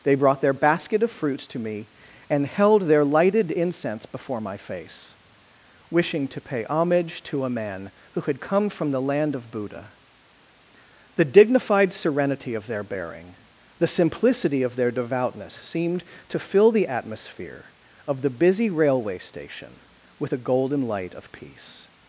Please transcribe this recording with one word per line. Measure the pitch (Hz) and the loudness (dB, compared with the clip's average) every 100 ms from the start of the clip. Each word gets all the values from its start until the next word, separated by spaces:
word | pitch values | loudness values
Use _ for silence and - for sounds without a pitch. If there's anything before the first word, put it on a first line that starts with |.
They | 143 | 4
brought | 139 139 135 | 4 4 4
their | 143 | 0
basket | 131 151 160 - 214 | 4 2 2 0 0
of | 226 | 0
fruits | - 151 131 - | -2 -4 -4 -8
to | 131 | -8
me | 110 107 - _ - - - | -6 -8 -10 _ -20 -20 -2
and | 143 139 | 0 0
held | - 208 214 | 2 4 6
their | 175 151 | 6 4
lighted | 147 151 180 220 175 | 6 4 4 4 0
incense | 175 175 165 127 107 | 0 -2 -2 -8 -8
before | - 131 - 123 | -10 -14 -8 -6
my | 104 98 | -6 -8
face, | - 92 80 - - - _ _ _ _ _ - _ | -10 -10 -10 -16 -18 -20 _ _ _ _ _ -20 _
wishing | 170 175 160 135 | 0 2 -2 -4
to | 143 | -6
pay | - 127 | -6 -6
homage | 107 156 175 175 170 - | -2 0 2 2 0 -8
to | - 143 | -8 -4
a | 131 | -2
man | 120 107 95 98 - - | -4 -6 -8 -12 -16 -8
who | 185 | -6
had | 156 135 | -4 -6
come | - 196 208 | -2 0 0
from | - 156 | -2 -2
the | 135 | -2
land | 131 143 151 | -2 0 0
of | 135 117 | -4 -8
Buddha. | 113 101 - 107 - _ _ _ _ _ _ _ - - - _ - | -8 -8 -12 -18 -20 _ _ _ _ _ _ _ -20 -20 -20 _ 0
The | |
dignified | 151 151 220 254 - 202 196 | 6 8 8 4 2 2 2
serenity | - 170 139 139 135 131 | 0 -2 0 0 -2 -6
of | 110 104 | -8 -6
their | 104 | -8
bearing, | 101 98 85 82 87 90 _ _ _ _ | -6 -8 -8 -12 -18 -20 _ _ _ _
the | 170 | -2
simplicity | - 165 - 233 247 165 139 | 2 0 2 0 2 0 0
of | 123 | -2
their | 117 123 | 0 0
devoutness, | 117 120 127 123 104 98 - | 0 -4 -2 -2 -4 -14 -14
seemed | - 165 170 180 - - - | -8 -4 -2 -4 -8 -20 -8
to | 156 | -8
fill | - 196 220 | 0 4 6
the | 220 170 | 4 0
atmosphere | 120 110 110 - - 85 62 - _ _ - - | -4 -6 -12 -12 -14 -14 -14 -20 _ _ -14 -6
of | 135 | -2
the | 135 | -2
busy | 123 170 190 226 | 2 2 4 0
railway | 160 151 131 107 92 | 2 2 2 -2 -8
station | - - 71 - 60 62 _ _ _ _ | -10 -14 -14 -14 -16 -20 _ _ _ _
with | 143 | -6
a | 135 | -4
golden | 120 131 131 143 | 0 0 2 -2
light | 123 101 90 - | -2 -4 -6 -12
of | - | -16
peace. | - 73 69 - - - _ | -18 -18 -18 -18 -18 -20 _